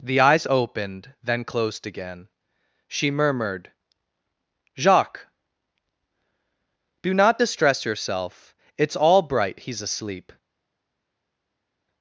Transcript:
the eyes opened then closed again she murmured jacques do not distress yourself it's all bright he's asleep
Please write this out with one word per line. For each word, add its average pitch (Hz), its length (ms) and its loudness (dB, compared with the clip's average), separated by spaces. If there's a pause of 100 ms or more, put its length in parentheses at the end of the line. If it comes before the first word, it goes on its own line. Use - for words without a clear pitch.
the 131 160 0
eyes 147 280 4
opened 107 720 -4
then 120 220 -4
closed 113 420 -4
again 90 440 -12 (580)
she 143 240 -4
murmured 123 600 -2 (1040)
jacques 156 500 2 (1700)
do 190 120 -2
not 202 260 4
distress 156 460 2
yourself 98 720 -6 (240)
it's 147 180 0
all 165 280 6
bright 120 380 -2
he's 110 200 -10
asleep 101 500 -8 (1700)